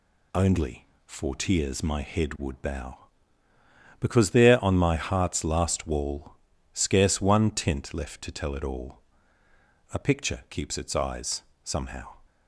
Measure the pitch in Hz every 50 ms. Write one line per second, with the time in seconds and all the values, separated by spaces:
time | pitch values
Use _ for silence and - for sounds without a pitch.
0 | _ _ _ _ _ _ - 90 95 95 92 82 76 65 62 - _ _ _ _
1 | _ _ - - - 71 65 - - - 98 82 71 67 64 - - 80 73 73
2 | 69 - - 90 80 73 73 - 69 67 65 - - 76 69 65 62 64 62 -
3 | - _ _ _ _ _ _ _ _ _ _ _ _ _ _ _ _ - - _
4 | - 101 - 123 107 90 - 120 120 120 123 120 - 95 92 90 87 85 82 78
5 | - - 98 95 90 85 - - - 80 80 82 85 80 - - - 82 78 73
6 | 71 71 71 71 - - - _ _ _ _ _ _ _ _ - - - - 95
7 | 98 95 - - - 95 104 107 110 104 - - - 101 78 69 - - - 78
8 | 76 - - - - - - - - 71 69 67 69 67 65 64 64 67 - _
9 | _ _ _ _ _ _ _ _ _ _ _ _ _ _ _ _ _ _ - 98
10 | _ - 139 - - - 67 62 - _ - - 73 - - 73 65 - - 76
11 | 67 67 62 62 60 - - - _ _ _ _ _ - - 82 67 65 64 64
12 | - - - _ _ _ _ _ _